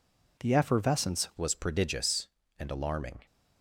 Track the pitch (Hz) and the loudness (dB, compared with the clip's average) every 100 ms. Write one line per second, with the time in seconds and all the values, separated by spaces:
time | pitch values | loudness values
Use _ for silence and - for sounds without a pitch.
0 | _ _ _ _ 120 135 - 120 117 147 | _ _ _ _ 4 4 6 4 4 0
1 | - 87 - - 82 - 90 80 82 67 | 0 -2 -4 -4 -4 -2 -2 0 0 0
2 | - - - _ _ _ 73 69 73 78 | -2 -4 -6 _ _ _ -8 -4 -2 -4
3 | 64 - - _ _ _ | -6 -12 -20 _ _ _